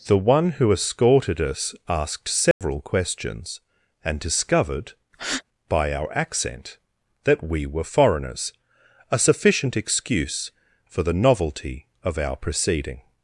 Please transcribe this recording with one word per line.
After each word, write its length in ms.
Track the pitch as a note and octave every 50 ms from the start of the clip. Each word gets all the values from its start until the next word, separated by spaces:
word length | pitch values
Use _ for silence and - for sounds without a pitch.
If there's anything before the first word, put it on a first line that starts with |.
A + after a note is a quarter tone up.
| -
The 100 | - G#2
one 340 | G2 F#2+ A2+ C3 D3+ E3+ F3+
who 200 | D3 - C3+ G#2+
escorted 680 | G2 - - - - - A#2+ A#2+ C3+ C#3 - - E2+ D#2+
us 360 | D#2+ C2+ - - - - - - _
asked 400 | - F2 D#2 D2 - - - _
several 540 | - - - - E3+ - _ - D2+ C#2 C#2+
questions, 800 | - - - F#2+ F2 - - - - A#1 G#1+ A1 F2 - - - _ _ _ _ _ _ _ _ _
and 160 | D#2+ D#2 D2+
discovered, 720 | - D#2+ - - - - E3+ E3+ A#2 D2+ C2+ C#2+ - - - _ _ _ _ _ - - - - _ _ _ _ _ _
by 240 | - E2 D2+ D2
our 180 | C#2+ C#2+ D2+ - -
accent, 640 | C3+ D#3+ _ - - - - B1 A#1+ - - - _ _ _ _ _ _ _ _ _ _
that 200 | C#3 D3 - -
we 220 | D#2+ E2 D#2 C#2+
were 300 | C#2+ C#2+ D#2+ D#2+ - -
foreigners, 580 | D3 C#3+ A#2 E2+ D2+ C2+ B1+ - - - - _ _ _ _ _ _ _ _ _ _ _ _
a 80 | B2 B2
sufficient 580 | - - C#3+ - - G#3 F#3 - - B2+ -
excuse 760 | A2 - - - - _ - A#2+ E2+ C#2 - - - - - _ _ _ _ _ _ _
for 160 | _ - -
the 180 | F2 E2+ E2 F2+
novelty 680 | A2+ C3+ B2+ - E2+ D#2 - - - C#2 C2 C2 _ _ _ _
of 160 | _ F#2 D#2 -
our 180 | D2+ C2+ C2
proceeding. 680 | - - E2 D2+ - - G2+ F2 D2+ C#2+ D2 B1+ B1 _ _ _ _